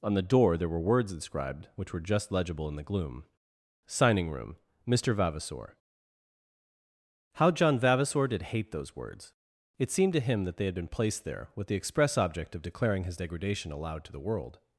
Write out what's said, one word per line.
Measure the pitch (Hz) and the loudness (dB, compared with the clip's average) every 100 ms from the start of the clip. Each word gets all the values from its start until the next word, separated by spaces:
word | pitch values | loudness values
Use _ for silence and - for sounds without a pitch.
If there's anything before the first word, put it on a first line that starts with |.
On | 107 | 2
the | 101 | 2
door | 92 127 107 82 | 6 6 6 4
there | 85 | 0
were | 82 | 0
words | 87 123 107 | 4 2 2
inscribed, | 82 - - 67 71 92 | -6 -6 -4 -4 -6 -12
which | - 92 | -10 -6
were | 90 | -6
just | 80 104 - | 0 0 2
legible | 95 87 78 76 | -2 0 -4 -4
in | |
the | 73 73 | -6 -4
gloom | 101 76 62 - _ _ _ _ _ | -2 -2 -8 -14 _ _ _ _ _
"Signing | _ - 127 101 82 | _ 4 4 4 2
Room. | 67 53 - _ _ | -4 -8 -14 _ _
Mister | - 120 - | 0 0 2
Vavasor." | 104 87 76 - 67 52 _ _ _ _ _ _ _ _ _ _ _ _ _ _ _ _ - | 2 0 0 -8 -10 -12 _ _ _ _ _ _ _ _ _ _ _ _ _ _ _ _ 2
How | 165 | 4
John | 160 160 131 | 6 4 4
Vavasor | 127 127 139 147 135 | 4 4 2 0 0
did | 101 | -2
hate | 87 113 104 | -2 -4 -4
those | 78 67 69 | -8 -8 -10
words! | 55 50 - _ _ _ _ _ | -12 -14 -20 _ _ _ _ _
It | 131 | -2
seemed | - 190 | 2 2
to | 165 120 | 2 0
him | 110 | 0
that | 92 - | 0 -2
they | |
had | 98 | -2
been | 90 85 | -2 -6
placed | - 110 - | -2 -2 -2
there | - 52 60 | -8 -10 -10
with | - 98 | -10 -4
the | 98 | -4
express | - - 147 - | -2 0 2 2
object | 90 80 76 85 | 0 -2 -8 -8
of | |
declaring | 85 - 117 98 | -10 -2 0 0
his | 90 | -2
degradation | 85 87 82 95 101 85 | -6 -6 -4 -4 -4 -6
aloud | 73 80 80 - | -8 -6 -8 -10
to | |
the | 71 | -10
world. | 85 107 64 - _ | -4 -4 -6 -16 _